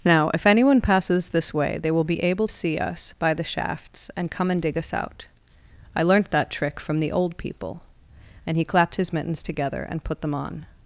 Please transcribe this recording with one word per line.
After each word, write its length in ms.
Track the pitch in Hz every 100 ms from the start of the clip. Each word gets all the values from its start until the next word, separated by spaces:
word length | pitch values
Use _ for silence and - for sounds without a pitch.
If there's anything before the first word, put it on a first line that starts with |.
Now, 260 | 175 165 151
if 140 | 165 208
anyone 340 | 214 269 269
passes 480 | - 190 - 180 -
this 240 | 165 -
way 240 | 151 139 156
they 140 | 160
will 120 | 160
be 200 | 160 170
able 240 | 175 185 220
see 280 | - 170 156
us 380 | - 165 - -
by 120 | 165
the 120 | 156
shafts, 640 | 165 - - 156 - - - -
and 120 | 175
come 220 | - 180
and 100 | 180
dig 160 | 160 160
us 160 | -
out. 340 | - - - - _ _ _ - - -
I 80 | -
learnt 280 | 170 196 196
that 180 | 151 -
trick 300 | - 143 -
from 180 | - 156
the 140 | 151
old 240 | 175 180 170
people," 460 | - - 85 170 - - - - - -
and 120 | - 165
he 80 |
clapped 320 | 160 185 170 -
his 160 | 185
mittens 320 | 160 - 160
together 380 | - - 139 -
and 200 | - 156
put 200 | - 156
them 120 | 156
on. 320 | 143 139 165 - -